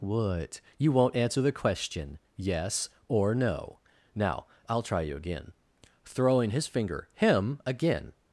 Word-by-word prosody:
"What? 100 -5 -2 0.2
You 155 +3 +5
won't 125 -2 +5
answer 120 +2 +2
the 140 - +4
question, 70 - -3 0.2
yes 95 -4 -1 0.2
or 105 0 +3
no? 125 -2 -1 0.3
Now, - - -1 0.2
I'll 115 0 +1
try 115 - -1
you 75 -3 -5
again." 85 +2 -8 0.5
Throwing 130 -3 +3
his 150 +6 0
finger 110 -8 -3
him 125 +10 +3
again. 130 +6 0
115 Hz, 135 wpm, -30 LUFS, 95-130 Hz, 0.5 s, You